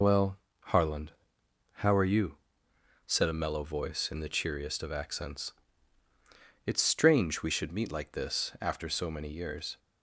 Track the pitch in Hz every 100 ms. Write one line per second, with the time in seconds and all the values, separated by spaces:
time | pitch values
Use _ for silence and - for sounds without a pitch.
0 | 101 101 98 95 _ _ - 92 80 76
1 | 76 _ _ _ _ _ _ - 101 98
2 | 95 107 92 - _ _ _ _ _ _
3 | - - 82 80 78 76 76 76 71 76
4 | - 78 76 - 82 71 71 - 76 76
5 | 76 - 73 69 - _ _ _ _ _
6 | _ _ _ - - _ - - - -
7 | 160 147 85 - 80 - 80 90 113 76
8 | 76 76 71 - - - 87 - 80 -
9 | 85 78 76 78 85 76 - - _ _